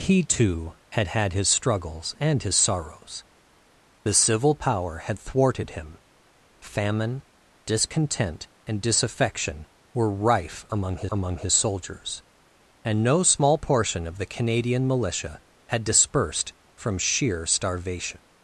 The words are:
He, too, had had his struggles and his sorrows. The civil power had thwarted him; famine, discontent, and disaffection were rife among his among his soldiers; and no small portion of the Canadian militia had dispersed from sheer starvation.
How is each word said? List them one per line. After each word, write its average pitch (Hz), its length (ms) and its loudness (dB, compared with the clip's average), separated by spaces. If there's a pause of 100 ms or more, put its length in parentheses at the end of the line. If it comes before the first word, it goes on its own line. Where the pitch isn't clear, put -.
He, 190 160 6
too, 85 560 0 (160)
had 107 140 2
had 101 260 0
his 95 160 0
struggles 85 680 -2
and 147 240 0
his 95 140 -2
sorrows. - 720 -2 (760)
The 104 100 2
civil 123 400 4
power 90 460 -2
had 107 200 -4
thwarted 131 520 2
him; 80 280 -12 (640)
famine, 110 640 -2 (420)
discontent, 110 840 0 (180)
and 107 140 -2
disaffection 107 880 -2 (240)
were 113 180 2
rife 101 640 0
among 92 280 -2
his 98 120 -4
among 90 280 -2
his 92 120 -2
soldiers; - 720 -2 (600)
and 110 180 2
no 143 180 4
small 147 360 4
portion 107 500 0
of 85 80 -10
the 98 160 -6
Canadian 120 560 0
militia 101 540 -2 (260)
had 117 160 -2
dispersed - 720 0 (200)
from 101 240 -4
sheer 87 480 -2
starvation. 90 760 -4 (240)